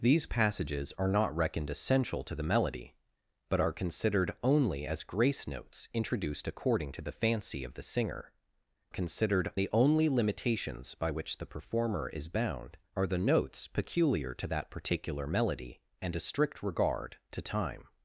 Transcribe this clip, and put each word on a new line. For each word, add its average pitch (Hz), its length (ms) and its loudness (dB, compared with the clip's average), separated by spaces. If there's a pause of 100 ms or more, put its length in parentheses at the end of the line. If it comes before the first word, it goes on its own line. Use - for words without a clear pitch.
These 131 240 4
passages 76 720 -2
are 95 100 0
not 95 280 2
reckoned 80 340 0
essential 131 540 2
to - 100 -8
the 76 160 -2
melody, 71 460 0 (540)
but 92 100 2
are 85 120 4
considered 92 720 2
only 120 460 2
as - 160 -2
grace 120 440 0
notes - 460 -6
introduced 98 540 -2
according 82 460 -2
to - 100 -10
the - 80 -4
fancy 110 520 0
of 62 120 -10
the - 80 -8
singer, 82 500 -2 (560)
considered 95 680 2
the 95 160 0
only 151 360 6
limitations 110 840 0
by 82 160 -2
which 78 300 -4
the 80 80 -8
performer 101 600 -4
is 78 200 -6
bound 82 480 -4 (180)
are 95 120 2
the 90 100 0
notes 107 500 2
peculiar 98 680 0
to - 100 -6
that 80 240 -4
particular 78 560 -2
melody 76 560 -2 (180)
and 87 160 -4
a 85 40 0
strict - 420 0
regard 82 560 -2 (140)
to - 100 -6
time." 78 460 -4 (160)